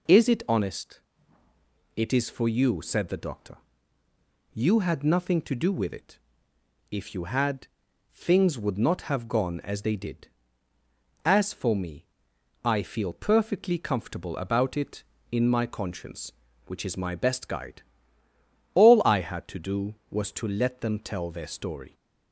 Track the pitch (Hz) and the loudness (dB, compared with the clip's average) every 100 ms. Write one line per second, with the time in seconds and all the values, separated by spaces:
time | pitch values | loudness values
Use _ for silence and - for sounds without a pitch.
0 | - 196 233 233 - 113 101 - - - | 8 6 8 0 2 2 2 -6 -14 -20
1 | _ _ _ _ _ _ _ _ _ - | _ _ _ _ _ _ _ _ _ -6
2 | 113 127 - - 117 113 131 87 - 107 | 0 0 0 -2 -2 2 0 0 -2 -4
3 | 92 90 82 67 - - _ _ _ _ | -4 -6 -6 -10 -16 -20 _ _ _ _
4 | _ _ _ _ _ 107 131 220 180 156 | _ _ _ _ _ -2 2 2 2 0
5 | 147 175 - 170 - 123 170 165 87 - | 2 0 0 -2 -2 -2 0 0 -4 -6
6 | _ - _ _ _ _ _ _ _ 101 | _ -20 _ _ _ _ _ _ _ -8
7 | - 92 85 127 143 135 - _ _ _ | -6 -8 -4 -2 -2 -4 -12 _ _ _
8 | _ _ - 185 190 135 104 95 123 180 | _ _ 2 4 4 2 -4 0 0 0
9 | - 135 117 113 90 87 - 104 110 104 | -2 -4 0 -2 0 -4 -6 -4 -2 -4
10 | 82 69 - _ _ _ _ _ _ _ | -6 -12 -20 _ _ _ _ _ _ _
11 | _ _ 160 202 202 - 120 101 87 76 | _ _ 2 2 2 -2 0 0 -2 -10
12 | _ _ _ _ _ _ 117 107 - - | _ _ _ _ _ _ 0 0 -2 -4
13 | 95 - - 220 214 - - 170 - 127 | -4 -4 2 2 2 -6 -2 -4 -2 -4
14 | - - 85 - 92 120 131 147 143 - | -4 -8 -6 -6 -2 0 0 -2 -6 -10
15 | _ _ _ 120 120 120 120 - 92 90 | _ _ _ 0 2 2 -2 -4 -6 -6
16 | - - - _ _ _ - 92 98 92 | -14 -14 -14 _ _ _ -12 -8 -6 -4
17 | 90 87 127 127 - 73 65 - _ _ | -6 0 -2 -2 -8 -8 -8 -18 _ _
18 | _ _ _ _ _ _ _ 175 220 233 | _ _ _ _ _ _ _ 8 8 10
19 | 117 101 85 85 - 92 90 98 101 107 | 6 2 0 -8 -8 -8 -4 -4 -4 -10
20 | _ 101 98 - 107 101 123 - 110 107 | _ -6 -6 -6 -4 0 -2 -2 -4 -4
21 | - 98 87 85 78 - 92 73 67 _ | -4 -6 -6 -8 -10 -8 -8 -8 -12 _
22 | _ _ _ | _ _ _